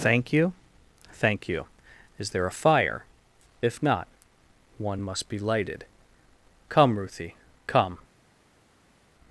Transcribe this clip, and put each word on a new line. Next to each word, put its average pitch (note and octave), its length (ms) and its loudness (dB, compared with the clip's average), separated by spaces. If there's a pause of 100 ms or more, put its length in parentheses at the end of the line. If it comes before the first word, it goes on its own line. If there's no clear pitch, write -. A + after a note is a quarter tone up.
"Thank A#2+ 320 2
you, E3 200 4 (680)
thank G#2+ 260 0
you. D#2+ 200 -4 (520)
Is A2 120 -8
there F#2 160 0
a F#2 40 -2
fire? G2+ 560 2 (580)
if A#2+ 200 -2
not, C#3+ 240 0 (720)
one G2+ 240 -4
must F#2+ 300 -8
be G#2 80 -6
lighted. G#2 460 -4 (840)
Come, B2+ 300 4
Ruthie, F2+ 380 -10 (300)
come." F2+ 320 0 (1300)